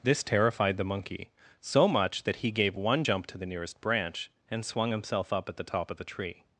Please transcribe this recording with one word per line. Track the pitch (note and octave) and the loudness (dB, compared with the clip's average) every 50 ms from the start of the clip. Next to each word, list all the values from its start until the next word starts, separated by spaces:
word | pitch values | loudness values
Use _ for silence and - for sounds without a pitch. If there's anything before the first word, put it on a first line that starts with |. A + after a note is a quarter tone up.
| - | 4
This | B2 C#3+ - - | 4 2 2 2
terrified | - A2+ G2+ G#2+ A#2 - - G#2 G2 G2 | 2 4 4 4 4 4 4 2 2 2
the | G2 F#2+ | 0 -2
Monkey | F#2+ G2 G2 F#2+ - F#2+ - - _ _ _ - - _ _ | -2 -2 -4 -4 -8 -10 -10 -12 _ _ _ -20 -20 _ _
so | - - - C#3 E3+ | -12 2 6 6 6
much | G#3 D#3 G#2+ F#2+ F#2 - - - | 6 6 4 2 2 0 -2 -2
that | G#2 G2 | -2 -2
he | - - A2+ | -2 -4 -2
gave | G#2 A2 G#2 G2 | 2 2 2 2
one | F#2+ G2 G2 A2 B2+ D#3 | 2 0 0 0 2 2
jump | D3+ B2 G2+ F#2+ F2+ | 2 0 0 0 -2
to | - - | -8 -10
the | F#2 F#2 | -10 -8
nearest | F2+ F2+ F2 E2+ E2+ - _ | -8 -6 -8 -8 -10 -12 _
branch, | - A2 A#2 A2 F2+ E2+ E2 - - - _ _ _ _ | -2 -2 0 0 -2 -4 -6 -10 -12 -12 _ _ _ _
and | A2+ A2+ A2 | -8 -6 -6
swung | - - A#2 A2 A#2 | -4 -2 -2 0 0
himself | A2+ G#2+ G2+ - A#2 G2 F#2 - G#2 | -2 -4 -4 -4 -4 -4 -2 -2 -4
up | F#2+ - - | -4 -4 -6
at | F2+ | -10
the | - F2+ | -10 -8
top | - - F2+ E2+ - | -4 -4 -4 -4 -4
of | F2 | -8
the | - F2+ | -10 -10
tree. | - - - G2 F2 - _ _ _ _ | -12 -8 -8 -8 -8 -10 _ _ _ _